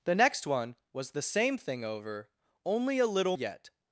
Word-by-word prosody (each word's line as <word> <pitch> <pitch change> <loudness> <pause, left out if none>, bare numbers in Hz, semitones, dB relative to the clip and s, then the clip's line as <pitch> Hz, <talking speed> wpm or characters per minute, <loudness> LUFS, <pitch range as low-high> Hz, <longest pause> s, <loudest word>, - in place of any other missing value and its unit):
The 175 - +2
next 245 - +5
one 120 -4 -1 0.2
was 135 0 -7
the 145 - -4
same 245 - +2
thing 130 - -6
over, 105 -1 -7 0.4
only 245 +8 +1
a 250 - +6
little 190 -4 +2
yet. 430 - -5
175 Hz, 185 wpm, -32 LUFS, -, 0.4 s, a